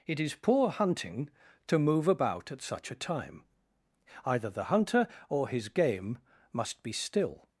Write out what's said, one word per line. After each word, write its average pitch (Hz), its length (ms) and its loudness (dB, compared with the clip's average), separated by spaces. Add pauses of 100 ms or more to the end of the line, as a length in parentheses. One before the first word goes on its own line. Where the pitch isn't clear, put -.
It 156 120 -2
is 151 160 -2
poor 254 340 4
hunting 147 600 -2 (380)
to 165 100 4
move 151 300 4
about 120 440 0
at 135 100 -12
such - 300 -8
a 123 40 -10
time. 82 480 -6 (800)
Either 123 240 0
the 95 160 -4
hunter 220 420 2 (220)
or 139 180 0
his 110 220 -4
game 113 480 0 (340)
must - 320 -6
be 120 80 -8
still. - 560 -4 (120)